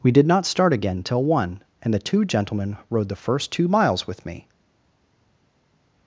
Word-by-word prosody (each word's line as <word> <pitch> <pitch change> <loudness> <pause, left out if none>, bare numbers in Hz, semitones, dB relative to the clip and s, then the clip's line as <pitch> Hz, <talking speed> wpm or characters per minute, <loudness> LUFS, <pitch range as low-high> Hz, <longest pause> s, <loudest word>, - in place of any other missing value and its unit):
We 125 - +6
did 140 +3 +7
not 175 +3 +3
start 180 +3 +3
again 95 -3 -2
till 125 +6 -1
one, 105 - 0 0.2
and 115 -4 -1
the 105 - +1
two 200 - 0
gentlemen 105 - -3
rode 110 -4 -1
the 100 - -6
first 130 +7 -3
two 170 - +1
miles 185 - +2
with - - -11
me. - - -13
120 Hz, 180 wpm, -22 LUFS, -, 0.2 s, did